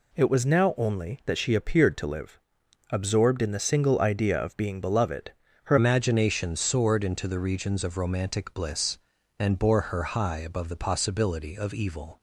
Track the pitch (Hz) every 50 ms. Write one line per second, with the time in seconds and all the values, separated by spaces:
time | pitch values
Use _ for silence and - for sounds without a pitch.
0 | _ _ _ - 135 - 135 131 120 135 156 175 190 190 - - 117 107 104 95
1 | 85 85 117 - _ - 87 - - - 113 104 - - - 165 147 101 - -
2 | - 73 76 78 - - - _ _ _ _ _ _ _ _ _ _ _ - 104
3 | 95 98 107 107 113 123 131 127 117 104 101 101 - - 151 147 143 139 131 -
4 | - 107 104 104 110 101 87 65 62 87 - - 107 104 95 95 90 92 101 113
5 | 120 85 71 - _ - _ _ _ _ _ _ _ - 147 123 113 120 123 127
6 | 123 127 117 113 110 107 - - - 87 82 - - - - 127 117 107 110 107
7 | 101 92 92 - - 95 92 90 90 95 95 95 - 101 98 92 - 90 87 92
8 | 90 87 92 92 92 92 - 107 - - _ 95 85 76 76 - - - - -
9 | _ _ _ _ _ _ _ _ 104 101 98 95 107 107 110 107 - - - 90
10 | 87 85 - 117 104 90 80 78 80 82 85 90 87 85 87 - - 98 92 -
11 | - 110 95 98 110 98 82 80 73 76 90 104 104 98 - 113 104 92 76 78
12 | 73 78 - _